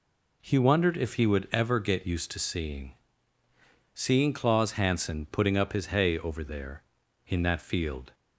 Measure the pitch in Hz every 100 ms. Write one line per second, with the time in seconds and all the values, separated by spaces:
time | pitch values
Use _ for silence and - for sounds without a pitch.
0 | _ _ _ _ - 139 123 156 175 170
1 | 123 - 110 101 - 113 117 120 104 92
2 | 90 85 - - - 90 78 71 67 -
3 | _ _ _ _ _ _ _ _ _ -
4 | - 131 147 139 120 110 110 - 95 87
5 | - 82 76 - 101 98 98 104 - 101
6 | 92 80 82 80 73 71 67 71 _ _
7 | _ _ _ 90 87 85 - 90 78 65
8 | 65 _ _